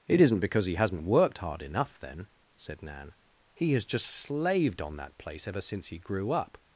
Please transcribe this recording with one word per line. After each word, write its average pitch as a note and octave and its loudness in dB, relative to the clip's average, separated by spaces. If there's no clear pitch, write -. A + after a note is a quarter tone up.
"It E3+ 6
isn't A2+ 8
because G2+ 2
he F2+ -2
hasn't F#2 0
worked A#2+ 4
hard D#2 -6
enough, D#2+ -4
then," D#2 -12
said - -12
Nan. C#2+ -14
"He E3 0
has A#2+ 2
just - -2
slaved D3+ 0
on D2+ -6
that C#2+ -12
place D#2 -10
ever G2 -4
since G2 -6
he E2 -10
grew G2 -4
up." D#3 -4